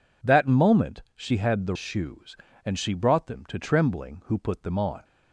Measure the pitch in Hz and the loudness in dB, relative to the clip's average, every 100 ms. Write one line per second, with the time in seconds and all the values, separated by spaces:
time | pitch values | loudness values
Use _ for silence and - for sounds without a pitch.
0 | _ _ 120 143 139 131 185 214 80 - | _ _ 4 4 6 4 6 4 2 -6
1 | - _ - 117 113 107 92 90 - 104 | -20 _ -4 -2 0 0 -2 -6 -6 -6
2 | 76 - - - _ _ - 95 - 92 | -6 -10 -20 -20 _ _ -8 -6 -4 -2
3 | 120 156 - - - 98 - 151 151 85 | 0 0 -2 -16 -10 -12 0 2 2 -2
4 | 67 85 - 107 - 90 - 92 101 - | -10 -16 -6 -4 -4 -6 -6 -4 -4 -8
5 | _ _ _ | _ _ _